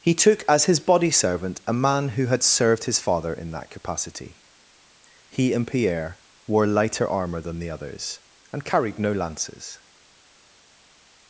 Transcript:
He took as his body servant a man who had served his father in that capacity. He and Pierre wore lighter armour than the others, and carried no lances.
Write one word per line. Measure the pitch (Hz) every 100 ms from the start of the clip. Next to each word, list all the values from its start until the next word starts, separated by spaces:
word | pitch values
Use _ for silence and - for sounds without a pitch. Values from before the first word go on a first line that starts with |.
He | -
took | 165 208 208 -
as | 151
his | 170 156
body | - 175 170
servant | - 95 90 92 90 -
a |
man | 117 139 139 139
who | 110
had | 123 123
served | - - 117 113
his | - 120
father | - 87 82
in | - 82
that | 80 -
capacity. | - - 82 85 - - - _ _ _ _ _ _ _ _ _
He | - 127
and | 117 117
Pierre | 131 107 85 80 90 _ _ -
wore | 107
lighter | 104 104 110 - 117
armour | 98 90 85
than | 82 82
the | 85
others, | 76 71 - - - _ _ _
and | 120
carried | - 175 113 98
no | 104
lances. | 101 85 78 - - - - _ _ _ _ _ _ _ _ _ _ _ _ _ _